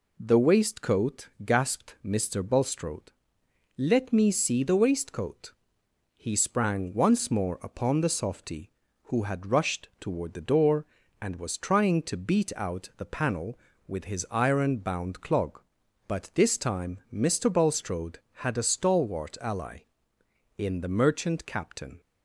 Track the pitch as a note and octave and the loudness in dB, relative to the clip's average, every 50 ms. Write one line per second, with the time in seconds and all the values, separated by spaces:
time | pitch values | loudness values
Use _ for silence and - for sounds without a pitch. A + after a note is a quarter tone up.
0 | _ _ _ - A#2 A2+ A#2 A#2 A#2+ D3+ F#3+ A3 G#3+ - - - - - G#2+ F#2+ | _ _ _ -16 2 6 6 6 8 8 6 6 4 0 -4 -6 0 2 2 2
1 | G#2+ C#3 - - - - _ - G#2+ - A#2 B2 C3+ - - - - - - _ | 2 0 -4 -8 -20 -20 _ -14 0 2 2 2 2 0 -4 -8 -10 -20 -20 _
2 | - F#2 G2+ A2 - - - G2+ F2+ G2 B2+ C3+ C3 - - - - D#2+ D2+ - | -6 -2 -2 -2 -2 -2 -4 -4 -2 2 2 2 2 2 -4 -8 -8 -8 -8 -10
3 | _ - _ _ _ _ _ _ _ _ _ _ _ _ _ - C3 D#3 A3 C4 | _ -20 _ _ _ _ _ _ _ _ _ _ _ _ _ -4 2 4 4 2
4 | B3+ - A#3 A3 G#3+ G#3 F#3+ - - - B2 B2 C3+ C#3 F#3 G3 A3 C4 C#4 C4 | 4 4 4 6 6 6 4 2 0 2 2 2 2 2 4 4 6 4 4 0
5 | - - - - G2+ D#2 - _ - - _ _ _ _ _ _ _ _ _ _ | -2 -6 -6 -6 -6 -6 -8 _ -20 -20 _ _ _ _ _ _ _ _ _ _
6 | _ _ _ _ _ A#2 G#2 - - - _ B2 A#2 G#2 G2+ G2 F#2+ F2+ F#2 G#2+ | _ _ _ _ _ -4 -2 -2 -2 -2 _ -2 0 0 0 -2 -4 -4 0 2
7 | D3 G#3+ A#3 A#3 - - A#2+ G#2 F#2+ F2+ E2+ - - G2+ _ - A#2+ B2 C#3 D#3 | 4 4 4 2 2 0 0 0 0 0 -2 -6 -10 -16 _ -4 0 0 2 2
8 | D#3+ E3 - - - G2 F2+ - _ - E2+ D#2 E2+ _ _ _ _ _ _ _ | 0 0 -2 -2 -4 -4 -4 -6 _ -12 -12 -12 -12 _ _ _ _ _ _ _
9 | _ - B2+ A#2 G#2 G2 G2 F2+ F2+ F#2+ A#2 D3 E3 - - - - _ _ _ | _ -2 -2 -2 -2 -2 -6 -6 -2 0 0 2 2 0 -6 -6 -10 _ _ _
10 | - G#2 F2+ E2+ E2+ E2 - F2 D#2+ - C3+ D#3 D#3 D3+ D3+ D3+ D3+ _ _ _ | -8 -8 -6 -6 -8 -8 -10 -12 -2 0 2 4 4 4 2 0 -4 _ _ _
11 | _ _ _ _ - G2+ F2 E2+ E2+ E2+ - - - - F#3+ G3+ G#3 G3 E3+ E3 | _ _ _ _ -8 -8 -8 -8 -8 -8 -8 -8 -2 0 2 2 4 4 2 2
12 | - - - F2+ F#2 G#2 F3+ G#3 G3 - - - G#2 F2+ F2 F#2+ - - _ _ | 0 -2 -8 -6 -2 0 0 0 0 -2 -4 -6 -4 -4 -4 -6 -8 -14 _ _
13 | G2 - - - D#3 C#3 G2 D#2+ E2 G#2+ - _ _ _ _ _ _ - F#2+ F#2 | -12 -10 -4 -2 -2 -2 -2 -2 -6 -8 -10 _ _ _ _ _ _ -8 -8 -6
14 | - G2 G#2 F2+ - - A2+ A2+ A#2+ C3+ C#3 C#3 C#3 C#3 C3+ A2+ F#2+ F#2+ F#2 F2 | -6 -6 -6 -6 -6 -4 -2 0 2 2 2 2 2 0 -2 -2 -2 -4 -4 -2
15 | F2 F#2 F2+ - - - D#3+ C3 F2 - _ - _ _ _ _ _ _ _ _ | -4 -6 -8 -10 -2 0 0 0 0 -2 _ -18 _ _ _ _ _ _ _ _
16 | _ - G#2 F#2 - - _ - A3 A#3 - - - B2+ G2+ F#2 F2+ F2+ F2+ G2 | _ -6 -6 -6 -6 -4 _ 2 2 2 2 -2 -2 -4 -4 -2 -4 -6 -8 -10
17 | _ _ - G2+ A#2+ E3+ F3+ - - D#3+ F3+ F3 E3 D#3 D3+ - - - F#2+ E2+ | _ _ -4 0 0 0 0 2 0 0 2 4 2 2 2 -2 -6 -4 -6 -4
18 | E2 E2+ - - _ _ _ - - B2+ A2+ A#2+ A2+ - - - - F#3 F#3+ F3 | -6 -8 -10 -16 _ _ _ -6 -6 -4 -2 -2 -2 -2 -2 0 2 2 4 4
19 | C#3 G#2 F#2+ D#2+ D2+ - - - - A#2 G#2 F#2 D2+ A#1 B1 - _ _ _ _ | 2 0 -4 -6 -6 -8 -10 -8 -6 -4 -4 -4 -6 -8 -12 -16 _ _ _ _
20 | _ _ _ _ _ _ _ _ _ _ _ - G#2 F#2+ F#2 F2+ E2+ F2+ F#2 G#2 | _ _ _ _ _ _ _ _ _ _ _ -4 -4 -2 -2 -2 -2 -2 2 4
21 | B2+ D3+ D3+ - - F3 E3 D#3 - - - G#2+ E2+ _ - - - C2+ - E2+ | 4 4 2 0 -4 -4 -4 -4 -6 -6 -6 -6 -8 _ -14 -14 -14 -14 -16 -18
22 | _ _ _ _ | _ _ _ _